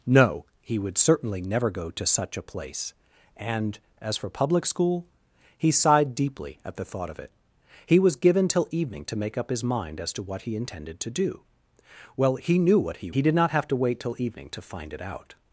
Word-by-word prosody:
No, 130 -2 +6
he 115 -2 -4
would 100 -1 -6
certainly 120 - +4
never 115 +6 0
go 90 -4 -8
to - - -7
such - - +2
a - - -8
place. - - -8 0.4
And 110 -2 -4 0.2
as 110 -1 -3
for 100 - -8
public 155 - +1
school 175 -1 0 0.5
He 160 - +3
sighed 150 -3 +5
deeply 140 0 -4
at - - -10
the - - -7
thought - - -8
of - - -18
it. - - -12 0.6
He 170 - +7
was 190 -2 +4
given 185 +1 +5
till 175 -2 +2
evening 140 - -4
to 115 - -6
make 105 +1 -5
up 120 +2 -4
his 125 -2 -2
mind 110 -11 -3
as 85 - -3
to 105 - -7
what 95 0 -8
he 115 -2 -6
intended 80 -8 -9
to 115 - -5
do. 190 +8 -3 0.7
Well, 130 0 +3
he 170 +7 +1
knew 185 +3 +6
what - - -4
he - - -10
he 135 - 0
did 155 +3 +4
not 170 -1 +4
have 150 -1 0
to 135 - 0
wait 125 -2 0
till 120 -1 -5
evening 120 -3 -6
to - - -10
find 75 0 -12
it - - -10
out. - - -11
125 Hz, 220 wpm, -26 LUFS, 105-160 Hz, 0.7 s, He